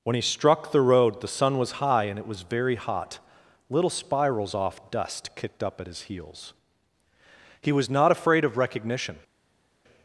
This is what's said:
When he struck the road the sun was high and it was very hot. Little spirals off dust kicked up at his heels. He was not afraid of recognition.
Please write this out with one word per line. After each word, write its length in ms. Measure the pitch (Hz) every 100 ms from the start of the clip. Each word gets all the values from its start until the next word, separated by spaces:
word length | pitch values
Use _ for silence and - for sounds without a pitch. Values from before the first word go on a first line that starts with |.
When 120 | -
he 60 | 120
struck 500 | - - 147 151 -
the 100 | 151
road 400 | 127 127 117 101
the 60 | 101
sun 300 | - 135 135
was 160 | 120
high 320 | - 139 120
and 120 | 104 101
it 100 | 107
was 140 | 98
very 340 | 87 120 127
hot. 440 | 117 - 95 80 - _ _ _ _ _
Little 200 | 139 175
spirals 640 | - - 139 143 117 98
off 380 | 101 95 - -
dust 440 | 113 90 - -
kicked 280 | - 113 _
up 160 | 101 -
at 80 | 90
his 160 | 85
heels. 500 | - 92 78 - - _ _ _ _ _ _ _ _ - - _
He 100 | 151
was 180 | 143 127
not 220 | 139 160
afraid 320 | 175 165 160
of 140 | 147 117
recognition. 600 | 127 123 110 123 - 76 _ _ _ _ _ _ _ _